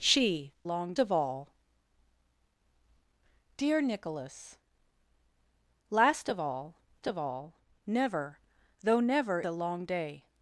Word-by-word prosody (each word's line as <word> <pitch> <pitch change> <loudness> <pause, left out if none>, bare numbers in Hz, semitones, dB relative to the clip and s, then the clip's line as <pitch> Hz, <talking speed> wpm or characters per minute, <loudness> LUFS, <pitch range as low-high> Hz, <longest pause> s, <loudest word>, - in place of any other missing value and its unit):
She, 175 - +5
long 175 +1 -4
of 235 -8 +3
all.' 140 -3 0 2.1
'Dear 300 +2 +3
Nicholas!' 165 - -5 1.3
'Last 230 +8 +5
of 170 - -2
all 145 +2 -5 0.3
of - - -3
all; 145 +2 -6 0.3
never, 205 - -1 0.4
though 225 +3 +4
never 240 -8 +2
a 170 - -2
long 175 +1 -4
day. 155 -7 -5
175 Hz, 100 wpm, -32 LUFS, 150-225 Hz, 2.1 s, She